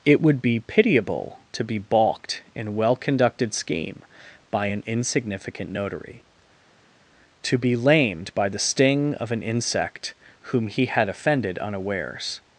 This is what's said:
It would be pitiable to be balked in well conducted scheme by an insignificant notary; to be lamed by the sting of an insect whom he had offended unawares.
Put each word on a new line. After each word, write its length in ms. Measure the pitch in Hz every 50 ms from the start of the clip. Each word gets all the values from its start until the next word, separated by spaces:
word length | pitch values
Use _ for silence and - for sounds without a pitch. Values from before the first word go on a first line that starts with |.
| _
It 160 | 147 147 -
would 200 | - 156 147 127
be 180 | 120 123 117 113
pitiable 760 | - - - 214 214 233 160 117 95 - 87 69 50 - - - - _
to 120 | - - 120
be 140 | 110 113
balked 640 | 107 104 _ 113 110 110 98 71 - - - - - - - _
in 200 | - 113 107 104
well 200 | 107 110 113 127
conducted 580 | - - - 139 127 127 117 - - 127 107 -
scheme 480 | - - - - 82 80 98 101 - - _ - - - - - - _ _
by 180 | - 101 104
an 160 | 101 104 104 -
insignificant 880 | - 113 117 120 - - 139 120 107 98 92 - - - - 95 85
notary; 500 | 95 101 101 98 - - - - - 120 _ _ _ _ _ _ _ _ _ _ _ _ _ _ _ _ _ _ _ _ _ _ _ _ -
to 120 | - 135
be 200 | 123 123 123 120
lamed 540 | 117 117 139 151 160 135 107 90 80 95 - _
by 140 | 110 101 101
the 100 | 98 101
sting 560 | - - - - 135 135 139 143 143 147 143
of 180 | - 117 110
an 80 | 117 110
insect 680 | 82 110 113 117 117 - - 101 85 87 _ - - - - _ - - - _
whom 240 | - - - 123 113
he 200 | 104 - - 127
had 220 | - - 123 110 101
offended 480 | 107 - - 156 151 135 107 95 90 -
unawares. 800 | - 107 104 98 95 101 101 92 76 62 - - - - - - _ _ _